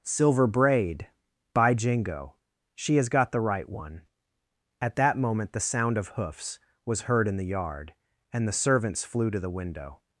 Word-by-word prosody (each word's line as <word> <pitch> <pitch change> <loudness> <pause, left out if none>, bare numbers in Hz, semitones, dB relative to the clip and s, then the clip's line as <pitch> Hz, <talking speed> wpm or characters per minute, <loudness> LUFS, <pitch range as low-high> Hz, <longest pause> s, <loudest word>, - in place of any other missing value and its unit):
"Silver 140 -4 +4
Braid... 120 - +2 0.5
by 120 +1 +6
Jingo! 100 - -2 0.4
She 150 - 0
has 140 -4 +4
got 130 -1 +3
the 120 - 0
right 100 -4 -2
one." 80 +1 -12 0.8
At - - -2
that 140 +2 +4
moment 110 -6 -2
the 110 - -4
sound 115 +2 +1
of 105 -4 -5
hoofs - - -6 0.3
was 115 -2 -1
heard 115 -3 +2
in 100 -2 -2
the 95 - -5
yard, 85 -5 -6 0.4
and 115 -2 -1
the 105 - -1
servants 120 -8 +2
flew 115 -2 -2
to 105 -1 -3
the 90 -1 -6
window. 85 -6 -10
110 Hz, 170 wpm, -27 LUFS, 90-120 Hz, 0.8 s, by